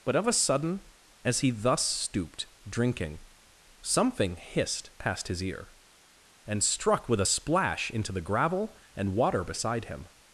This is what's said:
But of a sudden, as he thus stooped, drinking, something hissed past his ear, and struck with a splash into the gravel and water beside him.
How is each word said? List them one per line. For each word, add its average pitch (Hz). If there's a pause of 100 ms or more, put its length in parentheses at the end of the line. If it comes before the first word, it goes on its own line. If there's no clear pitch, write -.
But 127
of 190
a 233
sudden, 160 (420)
as 120
he 135
thus 120
stooped, - (200)
drinking, 101 (640)
something 165
hissed -
past -
his 90
ear, - (720)
and 104
struck -
with 110
a 92
splash 143
into 107
the 92
gravel 156 (180)
and 98
water 113
beside 110
him. 71 (240)